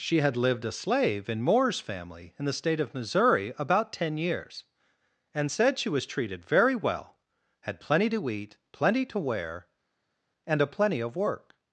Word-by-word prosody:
She 165 -1 +2
had 145 -3 +2
lived 120 -2 +1
a 110 - -3
slave 175 - 0
in 115 0 -3
Moore's 255 - +4
family 85 -3 -11
in 145 - -5
the 140 - -1
State 160 +4 -1
of 140 -5 -3
Missouri 105 -4 +3
about 190 +9 +1
ten 160 -4 -3
years 170 +2 -4 0.7
and 145 -1 -2
said 245 - +3
she - - -1
was 135 -4 -1
treated 95 -6 -5
very 255 - +5
well, 245 - -3 0.5
had - - -8
plenty 220 - +3
to 220 - -2
eat, 105 -2 -8
plenty 260 +1 +2
to 210 - -4
wear, 85 - -5 0.8
and 155 -2 +2
a 145 - +3
plenty 200 - +1
of 115 0 -5
work. 200 +3 -3
145 Hz, 180 wpm, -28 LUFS, -, 0.8 s, very